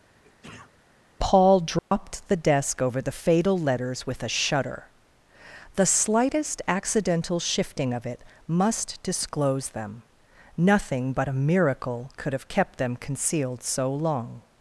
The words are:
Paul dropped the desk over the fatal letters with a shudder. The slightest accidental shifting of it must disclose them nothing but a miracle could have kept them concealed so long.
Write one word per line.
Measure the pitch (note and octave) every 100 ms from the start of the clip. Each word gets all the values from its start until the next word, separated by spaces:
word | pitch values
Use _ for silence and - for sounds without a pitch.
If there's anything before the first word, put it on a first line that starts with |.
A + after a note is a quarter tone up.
| _ _ _ _ - - - _ _ _ _ _
Paul | - G3 F#3 F#3+
dropped | E3 E3 _ G3+ - - -
the | F#3+
desk | D#3+ C#3+ - -
over | B2+ B2
the | C3
fatal | - - E3 F3+ F#3+
letters | D3 B2 B2 B2+ -
with | B2+
a | A#2+
shudder. | - - D3 B2+ - - _ _ _ _ - - - - -
The | F#3
slightest | - - G#3+ C4 D4+ D4 - -
accidental | F#3 - A3+ F#3 E3+ - F3
shifting | - - F#3 - C3
of | B2 A#2+
it | B2 - - -
must | E3+ G#3 A3 - -
disclose | - F3 - D#3 C#3+ C3+ -
them | A2+ G#2 A#2 - _ _ - - -
nothing | F3+ G3+ - C3 C3
but | C3 C#3
a |
miracle | C3+ C#3+ F#3 D#3+ B2+ C3 A#2+ B2 -
could | -
have | C3 -
kept | - F3+ -
them | B2+ A#2+
concealed | - C3+ - E3 C3 B2
so | - - C3
long. | C#3 D#3+ C#3 A#2 B2 _ _